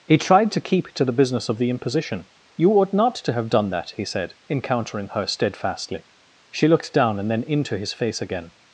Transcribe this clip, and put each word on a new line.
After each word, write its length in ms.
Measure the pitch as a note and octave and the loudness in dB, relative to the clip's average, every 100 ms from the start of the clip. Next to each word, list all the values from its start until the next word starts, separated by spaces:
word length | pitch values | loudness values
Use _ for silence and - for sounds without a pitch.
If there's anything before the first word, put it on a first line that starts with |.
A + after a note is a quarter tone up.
| - | 4
He 100 | D#3 | 2
tried 340 | - F#3+ A3 | 6 4 6
to 100 | E3 | -2
keep 300 | - F#3+ - | 0 0 0
to 120 | - | -2
the 60 | B2+ | 0
business 360 | A#2+ C3 B2 - | 4 2 2 -2
of 100 | A2 | 0
the 120 | B2 | 0
imposition. 560 | B2 B2+ C#3 - G2 - _ _ | 0 -2 -4 -4 -8 -10 _ _
"You 160 | - F3 | 2 4
ought 220 | G#3 F#3+ | 4 4
not 240 | G3 A#3+ A#3+ | 2 0 0
to 180 | - | -4
have 160 | A#2+ A2+ | -4 2
done 200 | A2+ G2+ | 2 2
that," 220 | F2 - - | -4 -6 -8
he 80 | G2 | -6
said, 280 | G#2 F2 - _ | -4 -6 -10 _
encountering 600 | C#3+ - B2 - G#2+ G2 | -6 -2 -4 -2 -8 -6
her 160 | G#2+ F#2+ | -6 -6
steadfastly. 760 | - A2 - G2+ E2+ - F2+ _ _ _ _ _ | -2 -2 -2 -6 -6 -8 -10 _ _ _ _ _
She 160 | - D#3 | 0 2
looked 260 | D#3+ - | 2 2
down 260 | D3 A#2+ G2+ | 0 2 0
and 100 | G#2 | -2
then 140 | A2+ | -2
into 340 | C#3 D3 C#3 G2+ | 0 -2 -2 -4
his 160 | G#2 | -6
face 280 | - A#2 - | -4 -4 -4
again. 300 | G#2 F2+ E2+ _ _ | -6 -8 -8 _ _